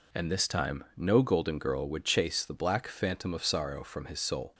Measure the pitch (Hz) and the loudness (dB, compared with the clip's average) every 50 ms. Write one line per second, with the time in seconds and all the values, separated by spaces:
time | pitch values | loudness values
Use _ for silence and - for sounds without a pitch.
0 | _ _ - 87 85 80 92 92 - - - 87 73 67 73 67 - - _ - | _ _ -4 -2 0 0 0 0 0 0 2 0 0 0 -2 -6 -8 -12 _ -2
1 | 85 92 104 123 131 123 92 82 80 82 78 73 - 65 65 69 71 71 76 78 | 2 6 6 6 6 6 4 4 4 0 -2 -2 0 -2 0 0 -2 -2 -4 -4
2 | - - - 107 87 82 - - - - 76 - - 90 98 131 - - - - | -2 2 2 2 2 2 -2 -4 -6 -6 -6 0 2 2 2 2 -2 -6 -4 -2
3 | - 92 95 - - 98 85 78 - - - 85 73 71 71 71 - - - 78 | -2 -2 -2 -2 -4 -4 -4 -2 -2 0 0 0 -2 -4 -6 -8 -10 -8 -10 -10
4 | 71 - 85 - - - 82 67 64 - _ | -8 -8 -6 -6 -4 -4 -4 -4 -6 -8 _